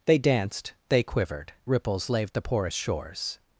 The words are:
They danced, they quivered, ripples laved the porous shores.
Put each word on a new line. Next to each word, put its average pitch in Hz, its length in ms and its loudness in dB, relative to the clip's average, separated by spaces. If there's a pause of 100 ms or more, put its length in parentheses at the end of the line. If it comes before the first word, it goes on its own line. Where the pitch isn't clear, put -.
They 160 120 6
danced, 123 560 0 (160)
they 123 140 4
quivered, 78 500 -4 (120)
ripples 117 440 -2
laved 110 240 -2
the 107 80 -2
porous 98 340 -2
shores. - 680 -6 (200)